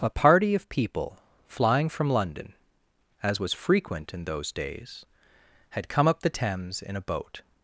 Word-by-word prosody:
A 115 - +2
party 180 - +7
of 195 - -3
people 120 -7 -4 0.3
flying 135 +8 +3
from 155 -2 -2
London, 100 - -2 0.7
as 100 0 0
was 90 -3 -3
frequent 95 - 0
in 85 -2 -8
those 75 -2 -5
days, - - -9 0.7
had - - -6
come 145 +2 +4
up 165 0 +3
the 170 - +2
Thames 95 - -4
in 100 - -9
a 100 - -5
boat. - - -7
110 Hz, 165 wpm, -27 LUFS, -, 0.7 s, party